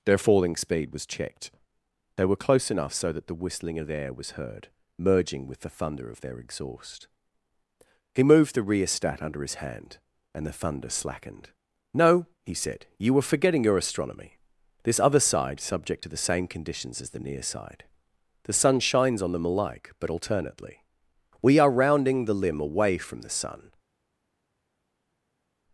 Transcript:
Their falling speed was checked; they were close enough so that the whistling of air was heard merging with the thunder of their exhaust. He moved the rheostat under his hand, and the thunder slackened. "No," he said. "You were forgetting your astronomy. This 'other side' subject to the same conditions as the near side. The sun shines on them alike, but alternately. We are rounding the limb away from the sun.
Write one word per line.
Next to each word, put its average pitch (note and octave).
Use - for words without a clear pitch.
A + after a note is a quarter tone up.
Their G2
falling F#2
speed D2+
was D2+
checked; -
they F#2
were F#2+
close -
enough D2+
so E2+
that D#2
the F2+
whistling E2
of D#2
air C#2+
was C#2
heard A1+
merging E2+
with C2
the E2
thunder C#2
of -
their B1
exhaust. -
He C3
moved D3+
the A#2+
rheostat F#2
under D2+
his C2+
hand, G#1+
and D2+
the D2
thunder C#2+
slackened. -
"No," E3+
he F2+
said. -
"You A2+
were C#3
forgetting D#3+
your G#2
astronomy. -
This A#2
'other C#3+
side' C#2
subject -
to -
the D#2+
same F2+
conditions D#2
as B1
the B1+
near C2+
side. -
The G#2+
sun C3
shines B2+
on F2+
them E2+
alike, F2
but -
alternately. -
We C#3
are C#3+
rounding C3
the A2
limb F2+
away F2+
from -
the -
sun. -